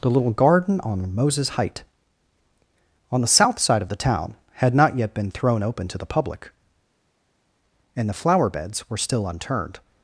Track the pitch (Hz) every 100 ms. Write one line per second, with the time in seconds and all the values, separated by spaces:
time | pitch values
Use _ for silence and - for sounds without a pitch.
0 | 127 127 123 107 135 175 180 196 113 98
1 | 92 98 143 143 135 - 98 - - _
2 | _ _ _ _ _ _ _ _ _ _
3 | _ 127 117 - 156 - - 110 87 101
4 | 131 95 82 - _ - 127 131 151 131
5 | 110 113 101 - 127 113 101 113 90 -
6 | - 123 127 80 - _ _ _ _ _
7 | _ _ _ _ _ _ _ _ _ -
8 | 107 98 160 185 117 90 82 104 - 107
9 | - 123 98 85 - 127 80 - _ _